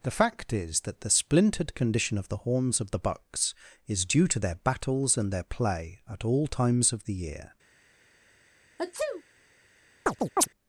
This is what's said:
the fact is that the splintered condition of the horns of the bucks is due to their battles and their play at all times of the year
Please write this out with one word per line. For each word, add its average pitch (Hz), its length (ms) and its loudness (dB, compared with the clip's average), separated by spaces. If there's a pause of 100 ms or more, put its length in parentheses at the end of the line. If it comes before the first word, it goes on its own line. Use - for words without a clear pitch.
the 131 80 -2
fact - 400 0
is 85 300 -2
that - 200 -10
the - 100 -2
splintered 175 640 4
condition 113 420 0
of 95 100 -4
the 104 100 -4
horns 127 440 0
of 101 80 -6
the - 80 -4
bucks - 560 -4 (320)
is 95 200 -2
due 170 240 4
to - 100 -2
their 92 160 -2
battles 131 600 0
and 104 160 0
their 92 120 -2
play 87 580 -2 (100)
at 101 140 -10
all 131 240 0
times 123 460 2
of 110 100 -8
the 107 100 -6
year 87 400 -8 (3250)